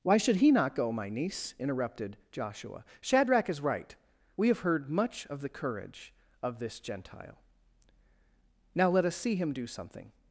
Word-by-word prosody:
"Why 195 +3 +7
should 220 0 +4
he 295 +9 +8
not 230 - +4
go, 115 - 0
my 110 -3 -5
niece?" 150 - -4
interrupted 120 -6 -4
Joshua. 105 -1 -8 0.2
"Shadrach 260 -5 +5
is 160 -6 -3
right; 145 -1 -3 0.4
we 210 +5 +4
have 235 - +4
heard 160 -5 0
much 210 +8 -1
of 145 -1 -9
the 140 - -5
courage - - -8 0.3
of 125 -2 -4
this 115 -3 -7
Gentile. 95 -2 -12 1.3
Now 180 +1 +5
let 185 -1 +5
us 170 - -1
see 210 +4 -1
him 170 -5 -1
do 130 -2 -6
something." 120 - -12
155 Hz, 170 wpm, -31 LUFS, 125-200 Hz, 1.3 s, he